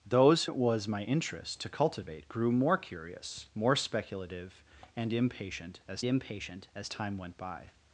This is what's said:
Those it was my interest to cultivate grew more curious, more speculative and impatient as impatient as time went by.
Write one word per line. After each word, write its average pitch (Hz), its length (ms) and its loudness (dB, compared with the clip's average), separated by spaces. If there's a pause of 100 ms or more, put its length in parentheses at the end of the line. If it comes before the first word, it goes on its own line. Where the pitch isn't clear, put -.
Those 135 380 8
it 160 100 -6
was 117 320 2
my 104 160 -2
interest - 580 -4
to - 80 -6
cultivate 90 600 -2
grew 117 220 2
more 135 260 4
curious, - 760 -12
more 117 200 4
speculative 92 880 -4 (320)
and 117 180 -2
impatient 101 640 -2 (100)
as 95 160 -6
impatient 107 720 -2
as 101 140 -8
time 101 300 -4
went 90 180 -10
by. 90 340 -10 (220)